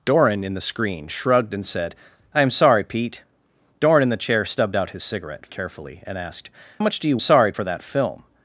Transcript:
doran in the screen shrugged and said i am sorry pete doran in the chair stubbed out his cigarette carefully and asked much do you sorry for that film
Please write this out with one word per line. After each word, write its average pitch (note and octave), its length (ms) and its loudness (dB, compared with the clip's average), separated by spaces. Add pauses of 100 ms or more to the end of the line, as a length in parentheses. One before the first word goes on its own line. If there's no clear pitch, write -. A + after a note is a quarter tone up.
doran B2 380 4
in G2 100 -6
the F#2+ 80 -6
screen F#2 460 -6
shrugged B2 460 0
and G2 120 -6
said F2 300 -4 (380)
i D3+ 80 2
am C3+ 80 2
sorry A#2+ 340 4
pete A#2 400 -6 (560)
doran D3+ 240 6
in B2+ 60 2
the A2+ 80 -2
chair A2 280 -2
stubbed G#2 300 -2
out F#2 160 -2
his F#2+ 120 -8
cigarette E2+ 460 -8
carefully D#2+ 600 -12
and F#2+ 100 -10
asked F2 340 -12 (300)
much G#3+ 180 -2
do D#3+ 80 -4
you C#3 100 2
sorry A#2 340 4
for G#2+ 120 -6
that F2+ 180 -6
film A2 440 -4 (200)